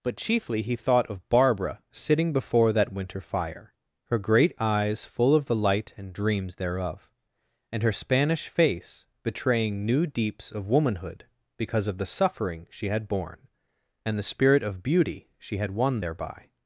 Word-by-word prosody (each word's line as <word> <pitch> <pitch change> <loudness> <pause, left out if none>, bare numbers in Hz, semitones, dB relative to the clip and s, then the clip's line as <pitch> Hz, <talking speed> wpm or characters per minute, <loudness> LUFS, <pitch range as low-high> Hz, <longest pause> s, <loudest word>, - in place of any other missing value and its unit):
But 125 - -4
chiefly 220 - 0
he 120 +3 -2
thought 125 +1 +3
of 95 -4 -10
Barbara 120 -6 +3
sitting 160 +2 +1
before 120 -4 +3
that 105 -3 +2
winter 95 0 -7
fire, 85 - -6 0.3
her 120 - 0
great 110 - +4
eyes 105 -1 0
full 125 +5 +3
of 145 -3 +2
the 120 - +1
light 105 +1 +1
and 100 -2 -12
dreams 100 -2 -2
thereof, 90 0 -5 0.6
and 115 -1 -3
her 115 - +4
Spanish 145 +8 +1
face 155 - 0 0.2
betraying 110 -5 0
new 135 +10 +2
deeps 115 -7 -4
of 105 -2 -7
womanhood 125 - 0 0.3
because 110 -2 -1
of 100 -3 -3
the 100 - -3
suffering 95 - -1
she 105 - -6
had 110 +1 -2
borne 95 -5 -5 0.6
and 110 -1 -1
the 105 - -2
spirit 135 +6 +4
of 100 -3 -5
beauty 165 - +1
she 105 - -7
had 105 -1 -3
won 125 +4 +1
thereby. 85 -3 -7
110 Hz, 165 wpm, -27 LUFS, 100-130 Hz, 0.6 s, great